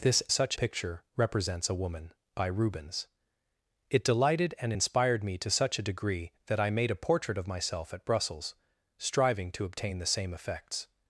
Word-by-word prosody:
This 130 -2 +6
such 135 -1 +3
picture 90 -7 -2
represents 100 -7 +1
a 95 - -1
woman 85 -3 -6 0.2
by 100 - 0
Rubens. 90 -5 -2 0.8
It - - +4
delighted 150 +8 +4
and 120 -2 -1
inspired 120 +3 +3
me 95 -3 -4
to 110 - -4
such 130 +6 +3
a 110 - -4
degree 90 -4 -3
that 110 - -1
I 105 0 +3
made 115 +3 +2
a 100 - -4
portrait 135 -11 +1
of 95 - -7
myself 90 -2 -3
at - - -11
Brussels, - - 0 0.5
striving 120 -9 +2
to 105 - -3
obtain 95 +1 -5
the 90 - -7
same 90 0 +1
effects. - - -6
105 Hz, 175 wpm, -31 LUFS, 90-120 Hz, 0.8 s, This